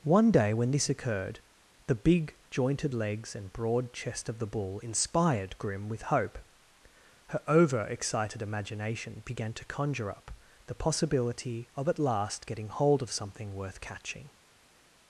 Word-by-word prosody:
One 205 +9 +8
day 105 - +6
when 120 +2 +2
this 145 0 +3
occurred, 110 -7 -2 0.4
the - - +3
big 155 - +4
jointed 135 +1 0
legs 110 -1 -3
and 95 -2 -10
broad 120 +2 -1
chest 125 -1 -6
of 115 -2 -5
the 115 - -3
bull 100 -2 -5
inspired 115 - +2
Grim 100 -1 -5
with 110 0 -6
hope, - - +1 0.9
her - - -3
over 150 -4 +7
excited 110 0 -2
imagination 105 +1 -5
began 115 -3 -6
to - - -10
conjure 135 -8 -2
up - - -13 0.3
the - - -8
possibility 125 -7 0
of 140 +4 -4
at 175 - +3
last 105 -9 0
getting 110 -2 -7
hold 145 +2 +4
of 125 - -5
something 100 -1 -5
worth 95 0 -9
catching. - - -9
115 Hz, 150 wpm, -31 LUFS, 105-140 Hz, 0.9 s, One